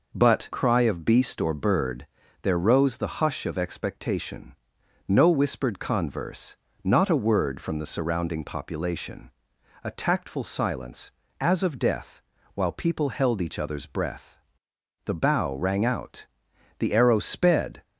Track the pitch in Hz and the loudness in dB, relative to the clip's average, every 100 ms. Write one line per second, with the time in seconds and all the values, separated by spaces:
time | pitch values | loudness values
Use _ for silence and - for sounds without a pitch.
0 | _ 95 120 110 - - 127 120 120 87 | _ 4 4 4 -2 -2 2 4 2 2
1 | 78 120 127 - 82 76 104 90 65 64 | 4 4 2 -2 -2 0 2 2 0 -4
2 | 71 _ _ _ 98 87 95 131 139 - | -12 _ _ _ 0 2 4 4 4 0
3 | 92 - 156 - 95 80 90 - 101 - | -6 0 -2 0 -4 -4 -4 -4 -6 -4
4 | - 95 - 55 53 - _ _ _ _ | -4 -2 -4 -12 -14 -20 _ _ _ _
5 | - 101 170 151 139 - 127 101 - 110 | 2 6 6 4 0 0 -4 -4 -2 -2
6 | 78 71 55 - - - _ _ 92 127 | -2 -4 -8 -10 -16 -18 _ _ 2 2
7 | 190 151 107 104 73 69 - 78 78 - | 4 2 2 2 2 -4 -4 -4 -4 -4
8 | 80 85 87 80 76 78 - 78 90 87 | -2 -2 -2 -4 -6 -8 -6 -4 -4 -4
9 | - 50 57 _ _ _ _ - 113 - | -8 -12 -16 _ _ _ _ -10 -10 -4
10 | - 185 - - 117 - 110 69 62 - | -2 -2 -2 -8 -6 -2 -2 -2 -8 -12
11 | - _ _ _ 143 180 185 139 117 64 | -16 _ _ _ -2 0 -2 0 0 0
12 | - - _ _ _ - 92 - 165 160 | -8 -20 _ _ _ -2 -2 0 -2 0
13 | 143 - 131 107 85 - 73 73 - 98 | -4 0 0 0 -2 -4 -6 -6 -6 -4
14 | 78 - - _ _ _ _ _ _ _ | -4 -6 -18 _ _ _ _ _ _ _
15 | - 87 139 147 78 67 90 98 117 104 | -6 0 0 2 0 0 0 2 0 -2
16 | 55 - - _ _ _ _ _ 107 110 | -8 -16 -20 _ _ _ _ _ 0 4
17 | 123 110 - - 180 143 62 - _ | 4 4 0 0 2 2 -2 -10 _